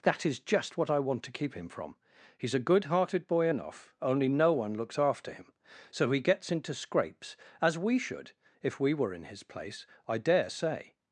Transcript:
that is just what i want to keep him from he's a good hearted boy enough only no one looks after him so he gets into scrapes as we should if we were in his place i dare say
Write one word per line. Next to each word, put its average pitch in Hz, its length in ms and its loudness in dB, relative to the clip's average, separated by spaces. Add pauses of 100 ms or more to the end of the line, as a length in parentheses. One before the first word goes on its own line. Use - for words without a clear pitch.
that - 220 2
is 143 140 0
just - 380 -2
what 160 120 0
i 147 100 2
want 135 240 -2
to - 80 -12
keep 139 220 -6
him 87 160 -10
from 73 260 -10 (420)
he's 123 160 -2
a 131 60 2
good 175 260 4
hearted 170 420 0
boy 165 220 4
enough 127 540 -4
only 131 280 2
no 156 240 4
one 107 220 -2
looks 113 220 -6
after 143 360 0
him - 200 -20 (380)
so 123 200 0
he 135 100 2
gets 180 300 2
into 160 220 -2
scrapes - 640 -2 (260)
as 165 160 2
we 226 220 0
should - 320 -8 (320)
if 131 160 -2
we 139 140 2
were 123 200 0
in 85 120 -10
his 98 180 -14
place - 440 -12 (200)
i 117 100 -2
dare 117 340 2
say - 440 -6 (180)